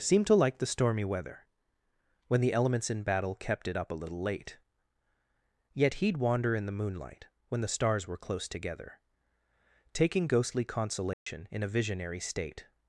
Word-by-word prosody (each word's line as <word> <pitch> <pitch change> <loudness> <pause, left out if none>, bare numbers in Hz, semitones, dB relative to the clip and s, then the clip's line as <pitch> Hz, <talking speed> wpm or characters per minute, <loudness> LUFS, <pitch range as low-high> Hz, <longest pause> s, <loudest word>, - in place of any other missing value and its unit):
seemed 200 +3 +5
to 215 - +9
like 130 -10 +5
the 130 - -1
stormy 115 -4 +2
weather, 95 -5 -5 0.8
When 125 0 +4
the 125 -1 +3
elements 120 0 +2
in 110 -3 -3
battle 95 -1 0
kept - - -3
it - - -3
up - - -3
a 80 -1 -6
little 85 +1 -7
late; 100 0 -4 1.2
Yet 140 -1 +4
he'd 200 -3 +1
wander 120 -2 +2
in 105 -2 -2
the 100 - -4
moonlight 100 -3 -6 0.2
when 120 -1 -1
the 110 - -1
stars 110 -5 +1
were 90 - -7
close - - -5
together, - - -8 0.9
Taking 170 +2 +3
ghostly 125 -1 +2
consolation 100 -5 -4
in 105 0 -3
a - - -1
visionary 95 -6 -2
state. - - -5
115 Hz, 170 wpm, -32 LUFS, 100-125 Hz, 1.2 s, to